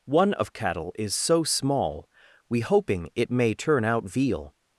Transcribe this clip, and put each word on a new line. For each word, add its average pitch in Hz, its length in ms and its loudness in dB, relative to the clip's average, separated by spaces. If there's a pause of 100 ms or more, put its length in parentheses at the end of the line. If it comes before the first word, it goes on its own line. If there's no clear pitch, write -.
One 185 280 2
of - 200 -4
cattle 87 440 -4
is 104 160 -4
so 165 300 2
small, 131 640 -2 (400)
we 120 120 0
hoping 110 540 0
it 117 140 0
may 120 240 2
turn 131 320 0
out 113 200 0
veal. 95 500 -2 (240)